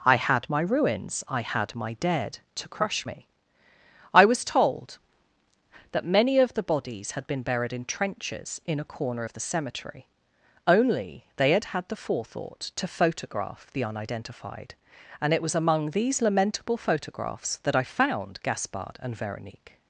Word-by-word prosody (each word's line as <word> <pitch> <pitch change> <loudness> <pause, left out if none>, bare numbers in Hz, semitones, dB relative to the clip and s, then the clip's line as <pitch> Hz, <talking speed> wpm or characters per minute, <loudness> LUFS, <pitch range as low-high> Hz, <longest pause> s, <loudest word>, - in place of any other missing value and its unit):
I 130 0 +9
had 120 +1 +2
my 150 0 +1
ruins, 230 - 0
I 130 -4 -1
had 110 0 -2
my 115 -1 -5
dead, 165 +5 -2 0.2
to - - -6
crush - - -1
me. - - -11 0.9
I 185 +1 +13
was 245 +4 +4
told - - +1 0.9
that - - -2
many 225 +9 +5
of 255 -2 +5
the 220 - -1
bodies 125 -10 -3
had 135 -1 -7
been 140 -4 -3
buried 120 -1 -1
in 125 0 -6
trenches 195 +7 -4
in 160 -4 -2
a 150 - -8
corner 120 -2 -4
of 115 - -6
the - - -15
cemetery. - - -5 0.6
Only, 220 +7 +4
they 135 +2 +5
had 205 +5 +3
had 185 -1 -5
the 220 - -5
forethought - - -6
to 185 - -3
photograph 170 -2 -2
the - - -2
unidentified. 110 +2 -8 0.5
And 150 +1 +2
it 165 - +4
was 165 +1 -1
among 160 -2 +2
these 250 - +1
lamentable 210 +2 +2
photographs 165 -9 -3
that - - +1
I - - +4
found - - -1
Gaspard - - -4
and 125 -3 -6
Veronique. 100 -2 -10
160 Hz, 160 wpm, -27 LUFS, 125-200 Hz, 0.9 s, I